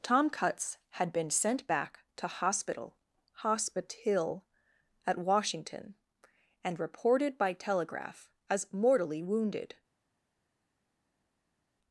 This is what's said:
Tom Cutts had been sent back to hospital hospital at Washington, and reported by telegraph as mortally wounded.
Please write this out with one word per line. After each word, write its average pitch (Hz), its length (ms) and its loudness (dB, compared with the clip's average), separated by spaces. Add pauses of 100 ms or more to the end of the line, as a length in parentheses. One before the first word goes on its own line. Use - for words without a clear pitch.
Tom 285 280 4
Cutts - 480 -2 (120)
had 175 200 -2
been 160 180 0
sent 240 380 0
back 151 320 -2 (180)
to 185 100 -4
hospital - 680 -2 (380)
hospital 190 1120 -2 (640)
at 180 100 0
Washington, 190 800 -2 (680)
and 175 160 -4
reported 262 580 2
by 190 160 2
telegraph - 800 -4 (160)
as 196 240 -2
mortally 190 520 2
wounded. 208 540 -2 (2250)